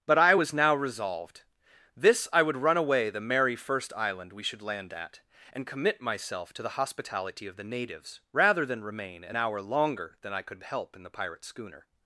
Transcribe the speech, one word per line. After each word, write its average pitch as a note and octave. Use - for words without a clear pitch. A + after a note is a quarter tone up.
But D3+
I F3
was D#3+
now D3+
resolved G#2+
this G#3+
I E3
would D#3
run D#3
away C3
the G#2
merry B2
first C3
island F#2+
we G#2
should G#2
land G2+
at, E2
and C3
commit C#3
myself G2+
to -
the A2+
hospitality G2
of F#2
the G2+
natives A2+
rather F3
than A#2+
remain G2
an G#2+
hour A2
longer A#2
than G2+
I F#2+
could F#2+
help A2+
in F#2+
the F2+
pirate F2+
schooner. F2